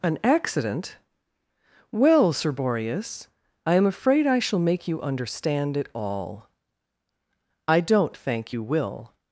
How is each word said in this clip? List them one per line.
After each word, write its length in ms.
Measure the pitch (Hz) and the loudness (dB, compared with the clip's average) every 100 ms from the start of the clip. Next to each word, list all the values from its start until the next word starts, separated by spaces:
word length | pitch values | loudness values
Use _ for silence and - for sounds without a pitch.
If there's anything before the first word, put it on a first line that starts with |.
"An 140 | 175 156 | -2 0
accident!" 720 | 233 330 - - 113 120 - - _ _ _ _ _ _ _ _ _ | 2 0 0 -4 -2 -6 -8 -18 _ _ _ _ _ _ _ _ _
"Well, 420 | 208 285 320 190 | 2 4 6 4
Sir 180 | 143 160 | 2 -2
Boreas; 760 | 135 131 117 113 143 226 - - _ _ _ | -2 -2 -2 -2 -4 -8 -14 -18 _ _ _
I 100 | - | 0
am 100 | 180 | 4
afraid 400 | 196 190 262 285 | 2 2 2 2
I 140 | 285 254 | 2 0
shall 200 | - 185 | 0 0
make 280 | 170 180 - | 0 0 -4
you 140 | 160 | -4
understand 760 | 139 131 120 - 160 143 143 143 | -4 -4 -6 -6 -4 -2 -2 -4
it 120 | - | -6
all." 560 | 117 104 98 90 101 _ _ _ _ _ _ _ _ _ _ _ _ - | -6 -4 -4 -6 -12 _ _ _ _ _ _ _ _ _ _ _ _ 2
"I 140 | 165 | 2
don't 360 | 170 214 165 - | 4 2 2 -4
thank 380 | - 117 110 | -4 -4 -4
you 100 | 117 | -8
will." 500 | 110 156 107 117 - _ _ | -4 -4 -4 -8 -14 _ _